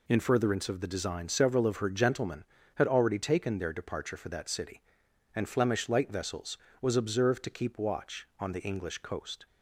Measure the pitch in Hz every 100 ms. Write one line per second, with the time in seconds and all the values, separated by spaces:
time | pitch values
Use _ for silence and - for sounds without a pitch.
0 | - 120 - 123 107 98 - 92 92 92
1 | 95 87 82 - 135 127 113 98 101 95
2 | 120 135 104 76 - _ _ - 143 131
3 | 117 104 - 165 127 101 85 82 - 80
4 | - - - 82 - - 85 - _ _
5 | _ _ _ 110 104 - 123 110 - 117
6 | 139 104 - - - - - _ 131 123
7 | 110 113 127 123 - - 123 - 107 82
8 | - - - _ 98 90 101 98 85 -
9 | - 87 - - - _